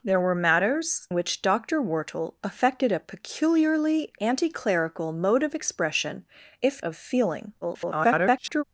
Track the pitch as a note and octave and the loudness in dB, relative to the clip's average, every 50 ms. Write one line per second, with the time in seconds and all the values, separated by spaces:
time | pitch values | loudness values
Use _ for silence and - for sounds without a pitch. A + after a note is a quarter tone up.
0 | - G#3+ F#3+ F#3 F3+ F#3 F3+ F3 F3 E3+ D#3+ E3+ F#3+ A3+ C#4 D#4+ D#4+ - - - | 0 2 2 2 2 2 0 2 4 4 4 4 4 2 0 -2 -2 -4 -6 -6
1 | - _ F3 F3 F3 - - - - G3 G3 A#3 A3 - D#4+ D#4 B3+ F3 D#3+ D#3 | -6 _ -2 -2 -2 -2 -6 -2 2 2 2 2 0 -2 -2 -2 0 0 -2 -4
2 | D3+ - - D#3 D#3+ - _ _ - G3 - - B3 C4 C4 - C4+ A#3+ F#3+ D#3+ | -4 -6 -6 -6 -8 -8 _ _ -8 -8 -2 2 2 2 2 2 0 0 0 -2
3 | _ - - - - - - - D#4 D#4+ E4 D#4+ D#4 D#4 D#4+ D#4 D4+ D#4 D#4 D#4 | _ -10 -18 -16 -14 -14 -4 0 2 2 4 4 4 4 2 2 2 0 0 0
4 | D4+ - - _ G#3 A3+ B3+ - F4 D#4+ - - - G3+ F#3 E3+ D#3+ E3 _ - | -2 -4 -6 _ -2 -2 0 0 0 -2 -2 -2 -2 0 2 2 0 -2 _ -6
5 | E3 D#3+ D#3+ E3 F3 G3 A3 C4+ D4+ D4 D4+ D4+ - - - - E3+ D#3 D3+ - | -6 -4 -2 0 2 2 4 4 2 0 -4 -6 -8 -8 -4 -2 -2 -2 0 -2
6 | - D3 - F#3+ F3+ _ _ - - - _ _ - C4+ C#4 - - E3 D#3 - | -4 -4 -8 -10 -14 _ _ -20 -20 -20 _ _ -2 0 0 -2 -6 -8 -8 -8
7 | - - - B3+ A#3 F3+ D3+ - - G#3 - _ - E3+ - - - E3+ - D3+ | -8 -2 0 0 0 0 -2 -4 -8 -14 -14 _ -8 -8 -6 -4 -6 -4 -2 2
8 | D#3+ C#3 D3 E3 F3+ G3 B3+ - - - - D4+ D4 _ | 2 4 4 4 4 2 2 0 -2 -4 -4 -4 -4 _